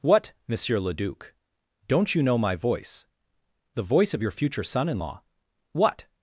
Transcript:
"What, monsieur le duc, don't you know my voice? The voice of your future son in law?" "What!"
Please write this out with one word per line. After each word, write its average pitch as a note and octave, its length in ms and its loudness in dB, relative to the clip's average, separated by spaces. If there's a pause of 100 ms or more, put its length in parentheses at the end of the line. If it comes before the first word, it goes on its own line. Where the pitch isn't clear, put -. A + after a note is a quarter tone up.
"What, F#3 300 2 (160)
monsieur A2+ 320 0
le F#2 160 -2
duc, - 400 -8 (520)
don't E3+ 280 2
you D#3 80 4
know B2 160 4
my G2 160 0
voice? - 500 -4 (720)
The A2+ 80 -4
voice D3+ 320 2
of G#2+ 60 -4
your G#2+ 100 0
future C#3 320 -4
son C3+ 260 0
in C#3 100 -2
law?" E2+ 260 -8 (500)
"What!" - 320 0 (180)